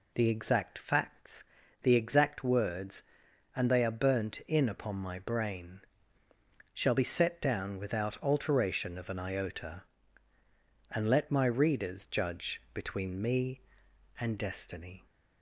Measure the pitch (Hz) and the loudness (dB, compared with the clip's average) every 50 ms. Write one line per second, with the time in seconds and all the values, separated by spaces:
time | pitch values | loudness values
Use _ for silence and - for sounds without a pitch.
0 | _ _ _ - 120 113 110 113 - - 127 107 - - _ - - - 147 147 | _ _ _ 2 2 2 2 0 0 2 2 2 0 -2 _ -18 -4 0 0 0
1 | - - _ _ _ - - - - _ _ - _ _ _ _ - 127 123 120 | 0 -2 _ _ _ -16 -16 -16 -18 _ _ -20 _ _ _ _ 4 4 4 4
2 | 113 110 - 143 147 143 - - - 123 127 123 110 90 87 92 98 98 - - | 4 4 4 4 4 4 -2 -4 0 2 4 4 2 2 -2 -4 -6 -6 -8 -12
3 | _ _ _ _ _ _ _ _ _ _ _ 131 123 120 127 123 120 113 110 113 | _ _ _ _ _ _ _ _ _ _ _ 0 2 4 4 4 4 2 0 2
4 | 135 135 131 117 107 110 - - - - 156 156 139 113 98 - - 107 101 98 | 2 2 4 2 0 -2 -6 -10 -4 0 2 4 4 2 0 -2 -6 -4 -4 -2
5 | 95 92 90 92 - - 117 117 110 107 98 90 87 87 92 98 - _ _ _ | -4 -4 -6 -6 -4 -4 -2 -2 -2 -2 -4 -6 -10 -14 -16 -18 -20 _ _ _
6 | _ _ _ _ _ _ _ _ _ _ - _ - _ _ - - 139 120 131 | _ _ _ _ _ _ _ _ _ _ -20 _ -20 _ _ 0 2 2 4 4
7 | 123 - - - 170 175 175 - - 139 117 98 95 104 98 95 101 101 - 110 | 2 2 4 2 2 2 2 -2 -2 0 0 0 -2 -4 -6 -6 -4 -2 -2 0
8 | 104 107 - - - 143 143 143 - - 147 127 107 92 82 - - 90 87 90 | -2 -2 -4 -4 0 0 0 0 2 2 2 2 2 2 0 -4 -6 -6 -8 -8
9 | 90 - 95 92 92 92 95 98 98 90 - - - 80 80 90 - _ _ _ | -8 -6 -6 -4 -4 -2 -2 -2 -2 -4 -6 -8 -10 -10 -10 -12 -16 _ _ _
10 | _ _ _ - _ _ _ _ _ _ _ _ _ _ _ _ _ _ - - | _ _ _ -20 _ _ _ _ _ _ _ _ _ _ _ _ _ _ -4 0
11 | 107 110 123 147 151 - 147 139 131 123 113 123 147 165 147 110 104 90 92 95 | 2 4 4 2 2 2 0 2 2 2 4 4 4 4 2 0 -2 -6 -6 -8
12 | - _ - - 92 87 87 90 - - - - - - - - - - - 104 | -10 _ -2 0 0 0 -4 -6 -8 -10 -10 -10 -14 -10 -10 -8 -8 -6 -4 -4
13 | 95 92 92 95 104 117 127 127 127 127 131 - - _ _ _ _ _ _ _ | -4 -4 -4 -2 -2 0 0 0 -2 -2 -6 -10 -18 _ _ _ _ _ _ _
14 | _ _ _ - 120 117 110 101 107 95 - - - - - 85 82 90 95 92 | _ _ _ -4 -4 -4 -2 -2 -4 -4 -4 -8 -10 -10 -12 -12 -12 -14 -16 -18
15 | - _ _ _ _ _ _ _ | -20 _ _ _ _ _ _ _